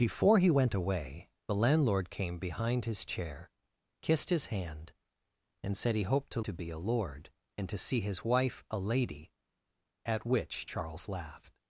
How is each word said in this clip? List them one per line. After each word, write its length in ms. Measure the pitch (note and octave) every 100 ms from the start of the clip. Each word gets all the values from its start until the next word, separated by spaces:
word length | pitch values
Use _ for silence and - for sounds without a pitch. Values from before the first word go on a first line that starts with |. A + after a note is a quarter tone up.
Before 380 | A#2+ - F#3+ G#3+
he 100 | F3+
went 240 | C#3 C3
away, 560 | G2 F2+ F2+ C#2 D#2 - _ -
the 60 |
landlord 560 | G2+ A#2 D#3 C3 G2 F#2
came 300 | - F2+ F2
behind 460 | F2+ - A2+ B2
his 200 | A#2+ G#2+
chair, 460 | - - E2 D2+ - _ _ _ _ _
kissed 300 | - D#3 -
his 140 | E3
hand, 480 | - G2+ E2+ D2+ D#2 _ _ _ _ _ _ _
and 160 | G2+ G2
said 160 | A#2+
he 160 | G#2+ F#2+
hoped 240 | C#3 -
to 80 | A2+
to 100 | A2
be 160 | E2+ E2
a 80 | D#2+
lord 500 | F#2+ A#2+ F2 C#2+ - _ _ -
and 100 | F#2+
to 80 | G2+
see 240 | - B2
his 240 | G2+ F#2+
wife 400 | A2+ B2 C3 - -
a 80 | G#2
lady; 520 | F#2+ B2+ A#2 D2 D#2 _ _ _ _ _ _ _ -
at 180 | A2
which 440 | A#2 A#2+ - - -
Charles 420 | - E2 D#2+ -
laughed. 500 | F#2+ D#2 - - _